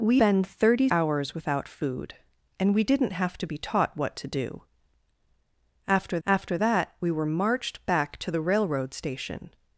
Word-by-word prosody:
We 240 +4 +5
been 200 -5 +5
thirty 235 +7 +3
hours 150 -4 +1
without 145 -4 -3
food, 135 -4 -6 0.5
and 200 +2 +3
we 220 - +4
didn't 265 -3 +2
have 180 -1 -2
to 185 - -5
be 150 -2 -6
taught - - 0
what - - -3
to - - -7
do. - - -5 1.3
After 190 -3 +1
after 195 -3 +1
that 225 +4 +1
we 170 -1 0
were 155 -1 -1
marched 215 +11 -1
back 155 -5 0
to - - -6
the 165 -2 -1
railroad 155 -8 0
station. 135 -3 -7
180 Hz, 165 wpm, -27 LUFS, 155-210 Hz, 1.3 s, We